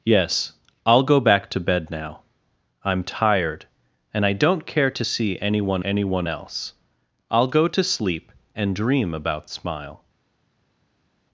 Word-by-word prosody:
Yes, 105 -7 +2 0.3
I'll 120 +3 +7
go 145 +1 +5
back 100 -6 +4
to - - -1
bed 90 -2 -1
now. 80 -1 -8 0.6
I'm 95 -2 0
tired, 95 -5 0 0.5
and 105 - +1
I 100 - +3
don't 155 - +2
care 140 -3 +2
to 120 - -3
see 110 -4 -1
anyone 100 -3 0
anyone 95 -2 -1
else. 80 - -6 0.6
I'll 115 +3 +4
go 155 +5 +3
to 185 +2 +1
sleep 100 - -2 0.2
and 100 -2 -1
dream 110 - 0
about 75 0 -5
smile!" - - -9
100 Hz, 140 wpm, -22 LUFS, 90-120 Hz, 0.6 s, I'll